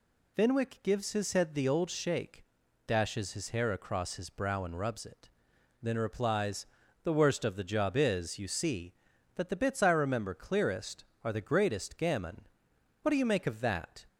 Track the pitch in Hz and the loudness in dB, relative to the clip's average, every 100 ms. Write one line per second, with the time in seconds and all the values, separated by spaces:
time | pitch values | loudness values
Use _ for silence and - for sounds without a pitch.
0 | _ _ _ - 226 269 254 - 190 196 | _ _ _ 2 4 4 0 -4 0 0
1 | - 214 190 185 170 147 131 151 175 - | 0 -4 2 2 2 0 2 2 0 -4
2 | 175 156 101 - _ _ _ _ - 110 | -2 -2 -4 -16 _ _ _ _ 0 2
3 | 107 - 95 104 - 117 120 95 - 98 | 2 -2 -6 -8 -6 -2 0 -2 -2 -4
4 | 87 - 90 - 98 98 90 85 107 110 | -4 -8 -12 -4 -2 -2 -4 -4 -4 -4
5 | - - - _ _ _ _ _ 117 113 | -16 -18 -20 _ _ _ _ _ -4 -2
6 | 110 - 117 107 104 98 - _ _ _ | -2 0 0 2 0 -4 -12 _ _ _
7 | 175 156 147 127 113 95 92 107 98 110 | 0 6 6 6 -2 -2 -2 0 2 2
8 | 143 92 85 - 95 - 170 101 87 _ | 2 2 -4 -8 -6 -2 -2 -4 -8 _
9 | _ _ _ - 175 185 269 - 185 165 | _ _ _ -6 -4 0 -2 4 4 4
10 | 139 127 98 90 - 196 151 95 - - | 2 0 -2 -8 -2 0 2 -2 -6 -14
11 | - _ 117 107 - 160 202 104 - - | -20 _ -4 -4 0 2 2 0 -8 -4
12 | 165 131 82 98 - _ _ _ _ _ | -2 -2 -4 -10 -20 _ _ _ _ _
13 | 302 285 247 202 - 110 120 90 - - | 0 2 2 0 0 -2 -2 -2 -6 -18
14 | - | -20